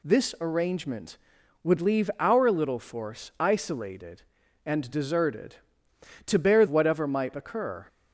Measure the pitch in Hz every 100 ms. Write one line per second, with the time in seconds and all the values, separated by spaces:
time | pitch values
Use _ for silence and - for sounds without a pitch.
0 | 147 247 - - 165 165 175 180 143 113
1 | 82 - _ _ _ _ 160 175 180 220
2 | 196 - 170 247 247 175 147 120 - 117
3 | 107 113 - _ 170 214 - 139 101 95
4 | 87 87 _ _ _ _ 156 151 123 147
5 | 139 170 160 107 - - _ _ _ _
6 | - - - 202 170 220 202 151 156 156
7 | 147 135 131 143 - 226 160 90 90 _
8 | _